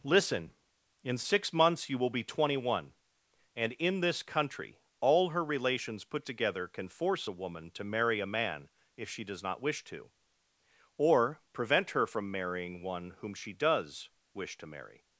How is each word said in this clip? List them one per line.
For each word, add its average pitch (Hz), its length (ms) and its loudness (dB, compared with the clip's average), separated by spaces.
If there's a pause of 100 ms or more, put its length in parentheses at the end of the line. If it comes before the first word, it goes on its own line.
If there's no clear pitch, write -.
Listen: 139 480 4 (520)
in 127 120 0
six - 380 0
months 165 340 6
you 139 80 0
will 127 140 2
be 117 140 -2
twenty 147 340 0
one, 107 360 0 (600)
and 113 180 0
in 180 280 0
this 170 220 0
country 131 560 -2 (200)
all 165 300 6
her 165 160 0
relations 127 580 -2
put - 220 -6
together 101 420 -2
can 92 200 -8
force 170 420 -2
a 104 60 -6
woman 87 380 -8
to - 120 -10
marry 110 380 2
a 98 40 0
man 98 440 -4 (260)
if 110 140 -10
she 113 160 -8
does 92 180 -8
not 92 180 -4
wish 147 220 -4
to, 69 280 -14 (880)
or 143 440 4 (100)
prevent 135 400 2
her 123 160 2
from 101 240 -4
marrying 90 520 -4
one 90 400 -6
whom 104 120 -8
she - 180 -10
does 107 600 -2 (240)
wish 95 240 -8
to - 80 -14
marry. 65 400 -16 (140)